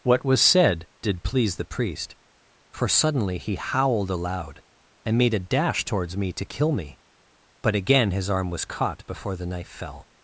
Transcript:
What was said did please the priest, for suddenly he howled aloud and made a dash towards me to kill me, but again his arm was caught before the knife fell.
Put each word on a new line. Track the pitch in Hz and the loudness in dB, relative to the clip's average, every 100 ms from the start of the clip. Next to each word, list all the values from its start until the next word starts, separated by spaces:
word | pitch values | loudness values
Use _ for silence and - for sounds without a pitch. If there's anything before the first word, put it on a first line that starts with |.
What | 123 123 | 4 2
was | 135 131 | 4 4
said | - 185 143 85 - _ | 6 6 4 2 -6 _
did | 110 92 | -2 -2
please | - 131 110 - | 0 0 0 -2
the | |
priest, | - - 113 76 - - _ _ _ _ _ | -6 -4 -4 -4 -10 -14 _ _ _ _ _
for | - 120 | -4 0
suddenly | - 156 147 98 90 | 2 2 2 0 -2
he | - 95 | -4 -4
howled | - 127 135 113 95 | -2 0 2 2 0
aloud | 90 87 92 78 73 _ _ _ _ 107 | -2 -2 -4 -8 -14 _ _ _ _ 0
and | 113 | 4
made | 123 | 4
a | 107 | 2
dash | 90 135 165 - - | 0 0 0 -2 -2
towards | 101 87 95 | -2 -2 -2
me | 95 | -4
to | - 98 | -4 -8
kill | - 151 | -2 0
me, | 127 71 - _ _ _ _ _ _ | 0 -4 -14 _ _ _ _ _ _
but | - 101 | 0 0
again | 98 135 110 | 2 4 4
his | 95 92 | 0 0
arm | 95 90 | 0 0
was | 87 - | -4 -6
caught | - 117 82 - | -2 -2 -4 -10
before | - 104 92 | -8 -6 -4
the | 90 | -4
knife | 90 80 | -6 -8
fell. | - 80 69 - _ | -10 -10 -12 -18 _